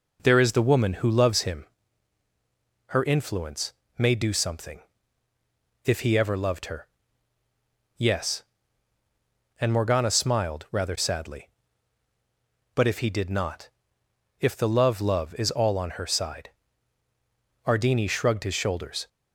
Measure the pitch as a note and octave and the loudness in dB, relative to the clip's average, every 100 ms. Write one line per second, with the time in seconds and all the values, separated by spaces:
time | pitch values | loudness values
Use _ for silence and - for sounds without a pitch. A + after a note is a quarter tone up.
0 | _ _ C3 B2+ B2 B2 A#2 C#3 G#2 F2+ | _ _ 4 6 6 2 4 4 2 0
1 | A#2 A2+ B2 G#2+ - D#2 - _ _ _ | 2 4 4 2 -4 -8 -14 _ _ _
2 | _ _ _ _ _ _ _ _ _ C3 | _ _ _ _ _ _ _ _ _ 0
3 | C#3 D3 - G2 D#2 C#2+ - _ _ - | 2 0 0 -6 -6 -8 -10 _ _ 0
4 | A#2+ A#2 G#2+ G2+ F2+ E2+ - D2 _ _ | 2 2 0 -2 -4 -6 -14 -18 _ _
5 | _ _ _ _ _ _ _ _ - A#2 | _ _ _ _ _ _ _ _ 0 0
6 | A#2+ A2 G#2 G2 G2 F2 - D#2+ - _ | 2 2 2 0 -2 -4 -8 -12 -14 _
7 | _ _ _ _ _ _ _ _ _ _ | _ _ _ _ _ _ _ _ _ _
8 | A#2 F#2+ - - _ _ _ _ _ _ | 0 0 -4 -8 _ _ _ _ _ _
9 | _ _ _ _ _ _ A#2 A2+ A2+ B2 | _ _ _ _ _ _ 0 0 2 2
10 | A#2 - B2+ A#2 F2 D#2 - G#2+ F#2 E2+ | 2 0 0 0 -2 -6 -6 -4 -2 -4
11 | - E2 D#2 C#2+ - _ _ _ _ _ | -4 -4 -6 -14 -18 _ _ _ _ _
12 | _ _ _ _ _ _ _ - A#2 G#2+ | _ _ _ _ _ _ _ 0 2 2
13 | A#2 G2+ F#2 G2 E2+ - - _ _ _ | -2 -2 -2 -2 -4 -8 -20 _ _ _
14 | _ _ _ _ C3+ - A2+ A#2 B2+ G#2 | _ _ _ _ -2 0 0 4 2 2
15 | G2+ F#2 D#2 - G#2+ - A2 F#2+ F2+ - | 0 0 -2 -4 -4 0 0 0 -4 -8
16 | F2 - E2+ D2+ - _ _ _ _ _ | -6 -4 -4 -8 -18 _ _ _ _ _
17 | _ _ _ _ _ _ - A2+ B2 B2 | _ _ _ _ _ _ -2 2 2 2
18 | G2+ - B2 G#2+ G2 - G#2+ F2 D2 - | 0 0 0 0 -4 -4 -4 -4 -8 -10
19 | - _ _ | -12 _ _